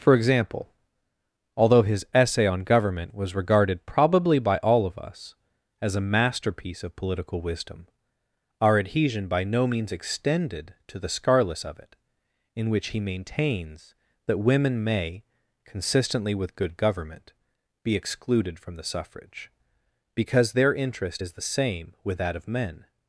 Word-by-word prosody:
For 140 Hz, -, +8 dB
example, 120 Hz, 0 st, +1 dB, 0.8 s
although 115 Hz, +2 st, +7 dB
his 100 Hz, -2 st, -2 dB
Essay 125 Hz, -4 st, +5 dB
on 95 Hz, -1 st, -1 dB
Government 95 Hz, -6 st, +2 dB
was 100 Hz, -2 st, -6 dB
regarded 95 Hz, -1 st, +2 dB
probably 160 Hz, +1 st, +4 dB
by 100 Hz, -6 st, +2 dB
all 110 Hz, -1 st, +4 dB
of 90 Hz, -, -11 dB
us -, -, -14 dB, 0.4 s
as 105 Hz, -2 st, -2 dB
a 100 Hz, -1 st, -2 dB
masterpiece 105 Hz, -4 st, -1 dB
of 85 Hz, -2 st, -10 dB
political 90 Hz, -1 st, -5 dB
wisdom, 85 Hz, 0 st, -8 dB, 0.7 s
our 110 Hz, -1 st, +6 dB
adhesion 105 Hz, -1 st, -1 dB
by 90 Hz, 0 st, 0 dB
no 120 Hz, +6 st, +1 dB
means 115 Hz, -4 st, -3 dB
extended 145 Hz, -, -3 dB
to -, -, -12 dB
the -, -, -8 dB
scarless 125 Hz, -11 st, +2 dB
of -, -, -11 dB
it -, -, -24 dB, 0.6 s
in 110 Hz, 0 st, -3 dB
which 105 Hz, -3 st, -1 dB
he 110 Hz, -, -4 dB
maintains 95 Hz, -, -5 dB, 0.3 s
that -, -, 0 dB
women 125 Hz, +1 st, +2 dB
may, 100 Hz, -3 st, -2 dB, 0.4 s
consistently 105 Hz, +1 st, 0 dB
with 95 Hz, -3 st, -5 dB
good 90 Hz, -4 st, -5 dB
government, 85 Hz, -7 st, -3 dB, 0.5 s
be 110 Hz, -2 st, 0 dB
excluded 100 Hz, -1 st, -2 dB
from 90 Hz, -1 st, -15 dB
the 80 Hz, -, -14 dB
suffrage, -, -, -9 dB, 0.6 s
because 115 Hz, 0 st, +2 dB
their 135 Hz, +3 st, +5 dB
interest 105 Hz, -10 st, -5 dB
is 90 Hz, -2 st, -8 dB
the -, -, -18 dB
same 90 Hz, -11 st, -2 dB
with 95 Hz, -2 st, -5 dB
that 90 Hz, -2 st, -3 dB
of 85 Hz, +4 st, -11 dB
men. 115 Hz, -9 st, -5 dB
105 Hz, 150 wpm, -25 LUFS, 90-120 Hz, 0.8 s, For